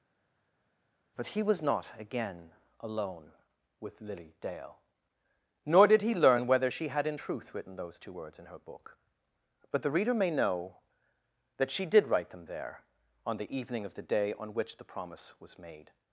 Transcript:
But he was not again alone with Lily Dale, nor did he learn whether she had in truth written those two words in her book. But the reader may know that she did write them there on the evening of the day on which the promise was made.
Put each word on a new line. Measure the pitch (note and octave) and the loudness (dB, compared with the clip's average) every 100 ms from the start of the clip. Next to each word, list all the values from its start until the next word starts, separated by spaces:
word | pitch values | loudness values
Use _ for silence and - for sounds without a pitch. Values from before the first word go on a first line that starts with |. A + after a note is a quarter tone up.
| _ _ _ _ _ _ _ _ _ _ _ | _ _ _ _ _ _ _ _ _ _ _
But | - A#2+ | -10 -4
he | G#3 | -2
was | G#3 F3+ | 2 2
not | D3+ G#2 - - | 2 0 -2 -14
again | A2 B2 G#2+ F2 E2 - _ _ | -6 -4 -4 -6 -16 -20 _ _
alone | A2+ G#2+ G2+ F2 D#2 - _ _ _ _ | -6 -4 -4 -6 -16 -20 _ _ _ _
with | G#2+ - | -12 -10
Lily | G#2+ F#2+ D#2+ _ | -10 -10 -12 _
Dale, | G2 F2 C#2 - _ _ _ _ _ _ _ _ | -8 -8 -12 -18 _ _ _ _ _ _ _ _
nor | D3 E3+ G3+ | 4 8 10
did | G#3+ | 8
he | G#3+ | 4
learn | G3 C#3+ A#2+ B2 | 6 6 6 4
whether | B2+ B2+ | 4 4
she | - D#3 | -2 -4
had | C#3 D3 | -2 -2
in | |
truth | D3+ - C#3+ - | -6 -6 -8 -6
written | G2+ F#2+ | -10 -10
those | F#2 F2 - | -10 -10 -10
two | - | -14
words | F2+ D#2 - | -12 -12 -14
in | F2 | -18
her | F2 | -16
book. | - C#2 - - _ _ _ _ _ _ _ | -16 -18 -18 -20 _ _ _ _ _ _ _
But | C#3 | -2
the | D3 | 0
reader | D#3 G#3+ | 0 0
may | A#3+ F#3 | 2 2
know | D3+ G#2+ F2+ F#2 - _ _ _ _ _ _ _ - | 4 2 2 -4 -14 _ _ _ _ _ _ _ -2
that | C3 | -2
she | - | 0
did | F3 G#3+ C3 | 4 4 6
write | G2 F2 | 0 0
them | F2+ | -14
there | E2+ E2 B1+ - _ _ _ _ | -10 -8 -8 -12 _ _ _ _
on | A#2 G#2 | -6 -6
the | G#2 C3+ | -4 -6
evening | A#2+ A#2 | -4 -6
of | G2+ | -6
the | - | -10
day | F#2+ G#2+ G#2 | 0 0 2
on | - G#2+ | -2 -6
which | G#2+ G#2+ - | -4 -6 -8
the | |
promise | - G#2 F2+ D#2+ - - | -12 -10 -10 -12 -16 -18
was | F2 - | -20 -16
made. | E2+ D#2 D2+ _ _ | -16 -16 -20 _ _